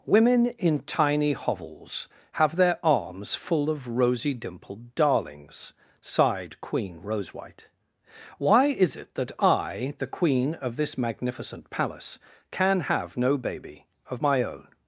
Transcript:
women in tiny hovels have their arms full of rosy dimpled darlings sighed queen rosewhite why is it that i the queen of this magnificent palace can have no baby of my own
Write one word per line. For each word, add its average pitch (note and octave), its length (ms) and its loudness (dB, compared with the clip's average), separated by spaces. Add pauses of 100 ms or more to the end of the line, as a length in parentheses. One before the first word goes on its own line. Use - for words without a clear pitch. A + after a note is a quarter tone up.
women A#3 400 6 (100)
in D#3+ 220 2
tiny D3 540 2
hovels E2 720 -6 (260)
have D#3 220 2
their F3+ 280 4
arms G2 520 0
full D3+ 340 -2
of D3 180 -4
rosy B2 460 2
dimpled G#2 640 -10
darlings F2 800 0 (280)
sighed G2+ 580 0
queen F#2 420 -6
rosewhite - 640 -6 (760)
why G3+ 260 4
is G3 300 2
it - 180 -14
that B2 240 -4
i A2+ 640 0
the B2+ 80 -4
queen C#3 480 0
of B2 200 -6
this D3 220 -2
magnificent A#2+ 720 -4
palace - 480 -6 (320)
can F#3+ 320 0
have A2+ 340 -2
no B2+ 220 2
baby D#2+ 480 -8 (240)
of B2 140 -4
my C#3+ 200 2
own D#2 280 -6 (180)